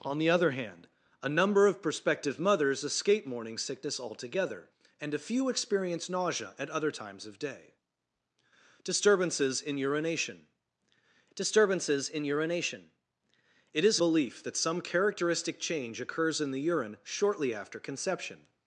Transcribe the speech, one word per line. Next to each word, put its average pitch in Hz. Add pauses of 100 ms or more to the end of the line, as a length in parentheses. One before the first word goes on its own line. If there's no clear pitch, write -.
On 143
the 160
other 175
hand, 107 (340)
a 135
number 196
of 190
prospective 147
mothers 151
escape 202
morning 113
sickness 139
altogether, 120 (300)
and 147
a 147
few 254
experience 185
nausea 165
at 143
other 156
times 101
of 104
day. 104 (1080)
Disturbances 180
in 143
Urination 139 (880)
disturbances 185
in 151
Urination. 147 (840)
It 156
is 208
belief 160
that 120
some 165
characteristic 175
change 120
occurs 160
in 139
the 135
urine 139
shortly 165
after 101
conception. 135 (220)